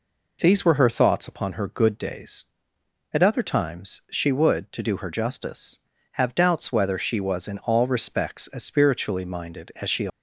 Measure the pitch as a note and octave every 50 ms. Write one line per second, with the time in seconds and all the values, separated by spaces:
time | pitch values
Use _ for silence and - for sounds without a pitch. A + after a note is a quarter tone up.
0 | _ _ _ _ _ _ _ _ - E3+ G3+ G3 - F3 D3+ C3 C3+ A#2 - -
1 | B2+ G#2 F#2 - - - _ - A2 G2 F2 - G#2 G2 _ - A2+ A2 G#2 _
2 | G2 E2+ - - - - - - - _ _ _ _ _ _ _ _ _ _ _
3 | _ _ - D3 E3+ G#3 G#3+ C4 - - - A2+ F2 D#2+ E2+ F2+ G2 - - -
4 | _ _ - - - D3 C3 C3+ D#3+ D3+ F#2+ E2 F2+ _ - - G2+ A2 G2 F2+
5 | - F2 E2 - A2 B2 - - - - - - - - - _ _ _ _ _
6 | _ _ _ - B2+ B2+ - - F3 F3+ F3 - - - - A2 G2 F#2+ F#2+ F2+
7 | - - A#2+ G#2 F#2+ F#2+ F#2 F2+ - - G2+ G2+ - - A2+ A#2 B2 C3 C3 A#2
8 | - - _ A2+ E2 D2+ - - - - - C3 - - _ D3 C#3+ C#3+ B2+ -
9 | - - F#2+ F#2 F#2 F2+ F2+ F2 E2+ E2+ E2 E2 E2 - - - - G2+ - -
10 | G#2+ F#2+ _ _